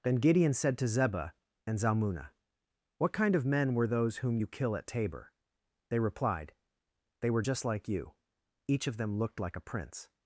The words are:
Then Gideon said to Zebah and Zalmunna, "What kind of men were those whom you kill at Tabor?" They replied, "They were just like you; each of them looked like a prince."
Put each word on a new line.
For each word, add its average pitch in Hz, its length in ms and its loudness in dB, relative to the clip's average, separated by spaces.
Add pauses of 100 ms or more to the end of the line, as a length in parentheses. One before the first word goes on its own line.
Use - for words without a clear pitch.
Then 127 120 2
Gideon 156 380 6
said 131 260 0
to 127 80 0
Zebah 107 460 0 (340)
and 110 100 0
Zalmunna, 104 520 0 (680)
"What 170 160 0
kind 208 220 2
of 139 100 0
men 139 300 2
were 117 120 4
those 117 300 0
whom 120 200 0
you 110 120 0
kill 113 300 -4
at - 100 -8
Tabor?" 87 460 -6 (560)
They 117 100 0
replied, 101 540 -2 (680)
"They 120 100 2
were 117 120 2
just 127 240 -2
like 110 240 -2
you; 85 260 -4 (520)
each 139 200 0
of 120 100 -4
them 107 200 -4
looked 110 220 -2
like 90 180 -4
a 87 40 -8
prince." - 480 -10 (160)